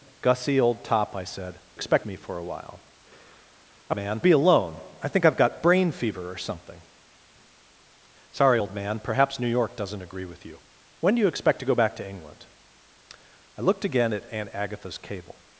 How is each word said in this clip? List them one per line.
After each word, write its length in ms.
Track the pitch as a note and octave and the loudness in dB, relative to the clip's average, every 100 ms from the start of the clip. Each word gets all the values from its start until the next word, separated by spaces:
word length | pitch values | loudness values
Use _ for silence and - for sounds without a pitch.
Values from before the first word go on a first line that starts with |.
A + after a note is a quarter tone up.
| - - | -20 -2
'Gussie, 380 | B2 B2+ - C3+ | 2 2 2 4
old 240 | A#2+ A2+ | 2 0
top,' 320 | - A2+ G#2 | 0 0 0
I 80 | G2 | -6
said, 360 | F#2 - F2+ E2+ - | -8 -10 -10 -12 -20
'expect 320 | - - D#3 A2 | -12 0 0 0
me 100 | F#2 | -10
for 220 | - F2+ | -8 -8
a 60 | |
while. 360 | F2 D#2 - - - _ _ - - - - _ _ _ _ | -6 -10 -12 -18 -20 _ _ -20 -20 -20 -20 _ _ _ _
I 60 | |
man 260 | G#2 G2+ A2 | -6 -4 0
be 80 | F3+ | 4
alone. 460 | D3+ E3+ D3 F2 E2 - - | 6 6 4 2 -8 -16 -10
I 60 | C#3+ | -4
think 160 | F#3+ | 4
I've 120 | E3 - | 4 6
got 260 | B2 - | 2 4
brain 300 | E3+ F#3 F#3 | 4 4 2
fever 380 | - A#2 F#2+ F2+ | 0 -4 -4 -10
or 60 | F#2 | -8
something.' 460 | - F2 - F2 - _ _ _ _ _ _ _ _ _ _ _ _ _ _ | -8 -8 -12 -18 -20 _ _ _ _ _ _ _ _ _ _ _ _ _ _
'Sorry, 280 | - C#3 A#2 | 2 4 4
old 180 | G2 | 0
man; 260 | G2+ G2+ G#2+ | -4 -4 -4
perhaps 400 | - A#2 C#3 - | -2 2 2 2
New 80 | A#2+ | 0
York 280 | A#2+ A2 - | 0 0 -2
doesn't 260 | G2 G2+ | -6 -6
agree 240 | F2 F#2 F#2 | -10 -10 -10
with 180 | E2 | -12
you. 160 | E2 D2+ _ _ _ _ | -16 -18 _ _ _ _
When 140 | F3 | 2
do 80 | A#3+ | 4
you 60 | G3+ | 2
expect 320 | - E3 - | 4 0 2
to 60 | B2+ | 0
go 100 | A#2+ | 2
back 200 | A2 - | 2 0
to 140 | G2 | -10
England?' 360 | G2 D#2 D#2+ - _ _ _ _ _ _ - - - _ - | -10 -14 -20 -20 _ _ _ _ _ _ -20 -20 -20 _ -2
I 40 | |
looked 220 | C3 G3+ | 0 0
again 280 | F#3+ C3 A#2 | 0 0 0
at 200 | G#2+ - | -2 -6
Aunt 220 | A2 G#2 | -10 -8
Agatha's 440 | G2+ G2+ G#2 F#2 - | -6 -6 -6 -10 -12
cable. 380 | - G2 F2 - _ | -10 -12 -12 -20 _